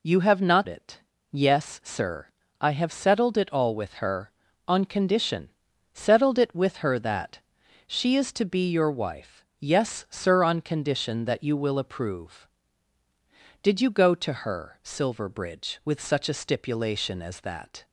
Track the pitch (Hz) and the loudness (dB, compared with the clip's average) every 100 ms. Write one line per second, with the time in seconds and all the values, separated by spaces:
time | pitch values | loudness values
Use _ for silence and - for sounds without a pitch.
0 | 160 185 190 196 185 180 202 - - - | 4 4 4 4 4 4 2 -12 -18 -20
1 | _ _ _ 143 139 143 - - - - | _ _ _ 0 4 4 0 -18 -12 -4
2 | 95 80 - _ _ _ 151 143 170 - | -4 -6 -14 _ _ _ -2 0 -4 0
3 | 196 202 240 214 190 139 120 107 104 - | 2 4 2 0 -2 0 0 -2 -8 -6
4 | 101 95 101 _ _ _ - 185 190 208 | -4 -4 -8 _ _ _ 0 0 0 -2
5 | 190 220 - 98 69 _ _ _ _ - | 0 0 0 -6 -8 _ _ _ _ -6
6 | - 220 269 247 233 170 185 - 151 123 | 4 6 6 2 0 2 -2 0 -2 -2
7 | 113 101 - - _ _ _ _ _ - | -2 -4 -6 -16 _ _ _ _ _ -4
8 | 247 269 269 - 196 185 180 165 156 135 | 0 0 0 -4 -2 0 0 2 0 0
9 | 95 76 - _ _ _ 143 175 226 - | -6 -6 -18 _ _ _ 2 2 2 -8
10 | - - 190 185 170 170 - 160 143 131 | -16 -2 2 4 4 0 -2 -4 -2 -2
11 | - 113 117 117 147 147 143 139 127 - | -2 -4 -2 -2 -2 -2 0 -2 -4 -6
12 | 113 90 82 - _ _ _ _ _ _ | -6 -6 -12 -20 _ _ _ _ _ _
13 | _ _ _ _ - _ 196 190 254 202 | _ _ _ _ -20 _ 0 2 0 4
14 | 180 170 - 131 113 90 76 - - - | 4 4 -4 -6 -6 -6 -10 -20 -16 -4
15 | 135 110 101 110 87 82 - - - 147 | -4 -2 -8 -6 -10 -8 -12 -8 -6 -6
16 | - 147 - 147 - 135 - 117 113 104 | -2 -2 -2 -8 -4 -4 -2 -4 -2 -4
17 | - 92 85 87 95 85 - - _ | -6 -6 -10 -10 -10 -12 -14 -20 _